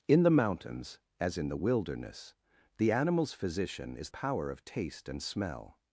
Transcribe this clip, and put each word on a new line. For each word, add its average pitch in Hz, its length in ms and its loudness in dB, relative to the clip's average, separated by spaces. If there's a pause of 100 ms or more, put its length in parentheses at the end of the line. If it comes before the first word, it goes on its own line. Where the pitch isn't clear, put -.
In 160 160 8
the 170 80 8
mountains, 92 680 2 (200)
as 90 180 0
in 76 120 -2
the 71 80 -4
wilderness, 76 760 -2 (440)
the 110 140 4
animal's 156 420 2
physician 80 640 -4
is 69 140 -10
power 104 440 -4
of 69 120 -10
taste - 460 -8
and 71 140 -8
smell. 67 560 -8 (140)